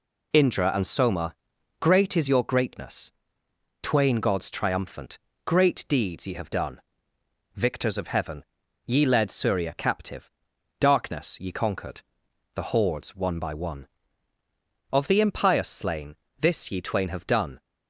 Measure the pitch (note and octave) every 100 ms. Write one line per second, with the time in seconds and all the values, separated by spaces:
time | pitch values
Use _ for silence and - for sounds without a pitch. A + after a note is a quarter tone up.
0 | _ _ _ D#3 C#3 G#2+ F#2 G2+ F#2 -
1 | B2 F#2 E2 _ _ _ _ _ D#3 F#3
2 | G3 F3 C3+ C3 A#2+ B2+ B2+ - - -
3 | - _ _ _ _ _ _ _ - C#3+
4 | C#3 A#2 A2 G2 - - G2+ F#2 F#2+ -
5 | C2 - _ _ - E3+ F#3 - - C#3
6 | G2+ E2 - E2+ D#2+ F#2 D2+ B1+ _ _
7 | _ _ _ _ _ - A#2+ - A#2 G#2
8 | F#2 A2+ F2+ D2 - _ _ _ - C3
9 | C#3 B2 G#2 - A#2+ F#2+ E2 - B2+ -
10 | - C2+ - _ _ _ _ _ C#3 C#3
11 | - D2+ - - F#2 - A2 F#2+ C#2 -
12 | _ _ _ _ _ - - A#2 G2+ D2+
13 | - F#2 F#2 E2+ D#2+ D2+ E2+ C#2+ C2+ _
14 | _ _ _ _ _ _ _ _ _ C#3
15 | C#3+ G3 G#3+ - G3 C#3+ F2+ - F#2+ D#2+
16 | D2 - _ _ E3 E3+ - F#2+ - G#2
17 | F#2+ F#2 - A#2 D#2+ B1+ _ _